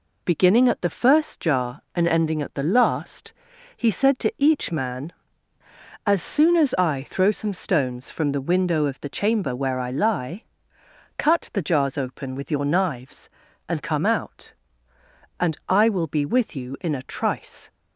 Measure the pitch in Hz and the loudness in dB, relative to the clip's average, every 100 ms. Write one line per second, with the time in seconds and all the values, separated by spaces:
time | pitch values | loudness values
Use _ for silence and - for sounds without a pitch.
0 | _ _ - 170 180 220 254 - - - | _ _ -2 2 4 6 4 2 -4 2
1 | 240 311 - - 170 131 123 143 _ - | 4 4 2 -6 0 0 -2 -8 _ -2
2 | 165 165 156 156 147 - 143 233 202 131 | 2 2 2 -2 -4 -4 0 2 2 0
3 | - - - _ _ - - _ 233 - | -8 -16 -18 _ _ -20 -20 _ 0 2
4 | 269 269 226 - 285 302 - 156 127 123 | 2 2 -4 2 2 2 -2 -4 -4 -6
5 | 160 _ _ _ _ _ _ - - - | -8 _ _ _ _ _ _ -20 -20 -6
6 | - 196 - - 320 349 294 - 175 139 | 0 0 0 2 4 4 2 2 0 -2
7 | 135 - 185 - 214 190 - 170 131 123 | -6 0 0 0 -4 -6 0 0 0 -4
8 | - - 147 139 139 185 180 160 147 131 | -10 -2 -2 0 0 0 2 0 0 -2
9 | 147 - 214 226 156 123 135 127 123 135 | -8 -2 0 0 -2 -2 -2 -2 -2 0
10 | 214 170 127 190 _ _ _ _ _ - | 0 0 -6 -10 _ _ _ _ _ -20
11 | _ - 294 339 - 202 - 156 139 147 | _ -2 0 0 0 -4 0 0 2 -2
12 | 131 - 131 131 135 143 143 170 185 123 | -6 -6 -6 -6 -2 -2 2 0 0 -4
13 | 127 - - _ _ _ - - - 151 | -14 -18 -20 _ _ _ -6 -6 -2 0
14 | 190 202 110 _ - _ _ _ _ _ | 0 -2 -4 _ -20 _ _ _ _ _
15 | _ _ _ _ 170 156 - 196 226 196 | _ _ _ _ -2 -2 0 2 2 0
16 | 165 151 143 247 233 143 127 135 165 139 | -2 -2 0 0 0 -6 -8 -6 -4 -4
17 | - - 220 143 - - - _ _ | -6 -4 -2 -2 -10 -18 -20 _ _